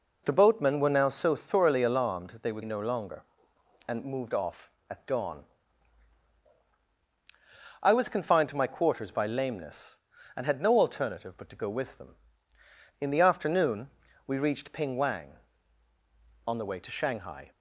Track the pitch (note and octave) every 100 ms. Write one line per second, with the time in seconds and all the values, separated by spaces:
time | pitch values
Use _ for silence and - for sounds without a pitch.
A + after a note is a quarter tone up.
0 | _ _ - C#3+ G#3 A3 C#3+ C#3+ C#3+ C#3+
1 | C#3 - E3+ C#3 - G3 E3+ C3 A#2+ B2+
2 | A#2+ F#2 F2+ A2+ A#2+ G#2+ A2 G#2 A2 B2
3 | G2+ D2+ _ _ _ _ _ _ - A#2
4 | C#3 C3+ A#2 A#2 F2+ - - _ _ G2
5 | - B2+ F#2+ D2+ - _ _ _ _ _
6 | _ _ _ _ _ _ _ _ _ _
7 | _ _ - _ _ - - - - A3+
8 | D3+ - - E3+ D3 C#3+ C3 - E3 B2+
9 | G#2+ - G#2+ A#2+ C3+ G#2 D#2+ - - -
10 | _ - - - C3 C3 F#3+ A#3 E3 -
11 | B2+ F2 G2 - F2+ - G#2 A2+ B2+ -
12 | B1+ - _ _ _ _ - - - _
13 | C#3+ D3 F3+ - - F3+ D#3 G#2 C3+ _
14 | _ _ - C3+ D3 C#3 - - C#3+ B2
15 | C#3 F#2+ C#2+ D2+ _ _ _ _ _ _
16 | _ _ _ _ - A#2 G2+ F#2 - -
17 | D3 A2+ F2+ C#2+ - _